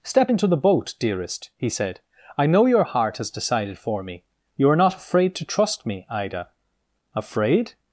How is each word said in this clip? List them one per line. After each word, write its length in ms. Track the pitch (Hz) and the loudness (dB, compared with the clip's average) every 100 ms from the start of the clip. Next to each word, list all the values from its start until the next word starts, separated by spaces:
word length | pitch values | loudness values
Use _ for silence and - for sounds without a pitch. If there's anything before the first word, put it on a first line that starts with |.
'Step 280 | - 262 247 | 0 0 2
into 180 | 226 202 | 0 0
the 100 | 165 | 2
boat, 380 | 190 160 - - | 2 2 -2 -4
dearest,' 520 | 113 95 87 - - _ | -4 -2 -6 -12 -16 _
he 120 | 123 | -6
said; 320 | - 98 92 _ _ - - | -4 -6 -8 _ _ -10 -2
'I 100 | 147 | 2
know 200 | 180 254 | 4 4
your 180 | 233 | 4
heart 320 | 170 123 110 - | 2 0 -2 -4
has 140 | 117 | -10
decided 480 | - - 120 101 95 | -8 -4 -2 -2 -8
for 240 | - 104 | -6 -6
me. 200 | 95 87 _ _ _ - | -8 -14 _ _ _ 2
You 120 | 139 | 4
are 60 | 156 | 6
not 200 | 185 185 | 2 0
afraid 400 | - 180 185 185 | 0 2 2 -2
to 80 | |
trust 420 | 156 - 185 - 117 | -6 -2 -2 -2 -8
me, 200 | 95 - | -8 -8
Ida?' 380 | 110 98 92 90 _ _ _ _ _ _ | -6 -6 -8 -10 _ _ _ _ _ _
'Afraid? 600 | 113 - 110 107 202 233 _ _ | -8 -4 -2 2 2 0 _ _